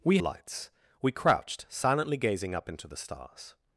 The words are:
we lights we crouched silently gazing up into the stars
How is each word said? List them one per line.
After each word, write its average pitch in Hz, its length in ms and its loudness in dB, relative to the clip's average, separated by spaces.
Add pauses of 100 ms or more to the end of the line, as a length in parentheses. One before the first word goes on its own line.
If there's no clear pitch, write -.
we 190 140 6
lights - 540 -4 (320)
we 131 80 4
crouched - 580 2
silently 147 480 0
gazing 98 380 0
up 85 120 -4
into 82 200 -10
the 73 100 -12
stars - 580 -14 (220)